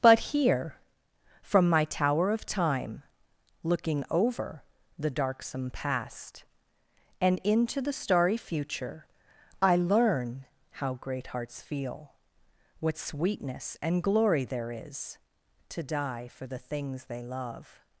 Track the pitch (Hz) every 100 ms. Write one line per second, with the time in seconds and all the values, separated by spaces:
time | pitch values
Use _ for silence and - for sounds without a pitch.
0 | 233 226 - 294 262 131 151 - _ _
1 | _ _ _ - - 196 180 160 156 -
2 | 147 151 190 220 - - 170 131 120 123
3 | - _ _ _ _ _ 160 175 165 147
4 | - 165 233 240 - 156 - _ _ -
5 | 147 131 131 131 - 135 127 - 143 127
6 | 123 - - - - _ _ _ _ _
7 | _ _ 185 185 208 220 240 277 262 277
8 | - 175 175 226 - 156 143 - 123 156
9 | - _ _ _ _ - 190 175 175 208
10 | 233 147 120 131 135 _ _ - 135 127
11 | 139 131 - 123 120 - - 143 131 127
12 | 147 _ _ _ _ _ _ _ 160 -
13 | - 143 180 - 135 127 - - 156 175
14 | 180 214 220 156 123 123 117 117 - 135
15 | - - _ _ _ _ _ - 139 147
16 | 143 120 120 - 127 123 - 147 139 131
17 | - 123 120 131 123 127 151 - _ _